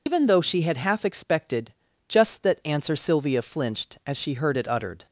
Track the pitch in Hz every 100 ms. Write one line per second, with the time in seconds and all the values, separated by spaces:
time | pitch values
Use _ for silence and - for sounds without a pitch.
0 | 285 339 269 185 160 180 165 139 180 214
1 | 196 - - 160 _ 120 113 _ _ _
2 | _ 220 220 - 196 - 156 147 - 147
3 | - 156 143 127 - 160 123 107 - -
4 | - 139 - 127 151 135 113 117 104 85
5 | -